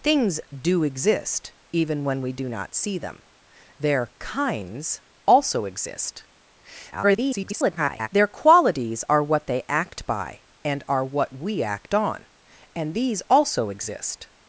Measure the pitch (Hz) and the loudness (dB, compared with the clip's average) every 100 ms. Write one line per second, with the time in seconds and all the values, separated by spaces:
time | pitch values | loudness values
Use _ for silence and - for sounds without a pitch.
0 | 294 302 220 156 - 139 165 180 151 131 | 4 4 2 0 -8 -4 0 2 0 0
1 | 180 190 - - - _ _ 170 156 151 | 0 0 -2 -8 -10 _ _ -2 0 0
2 | 143 135 131 131 127 110 95 - 202 185 | 0 -2 -4 -4 -6 -6 -6 -6 -4 -4
3 | 90 - _ _ _ - - _ 147 139 | -6 -12 _ _ _ -20 -20 _ 0 0
4 | 120 _ - 262 285 131 90 113 156 - | -2 _ -8 -4 -2 -4 -6 -8 -8 -10
5 | _ _ - 254 - 127 101 92 - - | _ _ 4 4 4 -2 -4 -6 -10 -8
6 | - - - _ _ _ - - - - | -10 -10 -20 _ _ _ -20 -20 -14 0
7 | 202 196 277 220 190 - 247 165 147 - | 2 2 0 -2 -6 -2 -2 0 -2 -2
8 | 110 202 208 - 311 349 277 151 113 113 | 0 2 2 4 8 8 6 0 -4 -4
9 | - 151 147 151 - 127 - 151 175 - | 2 2 4 0 0 -4 0 -2 -2 -8
10 | - 110 82 - _ _ 147 139 - 139 | -4 -4 -4 -10 _ _ -4 -4 0 -2
11 | 131 143 135 131 180 202 110 104 - 208 | 0 0 -2 -2 -6 -2 -2 -4 0 0
12 | 202 - - _ _ - - 170 156 175 | 0 -4 -12 _ _ -20 -12 -6 -4 -2
13 | 262 202 - 269 294 - 107 101 107 104 | -2 -4 4 4 4 -2 -4 -4 -8 -8
14 | - - - _ | -8 -10 -16 _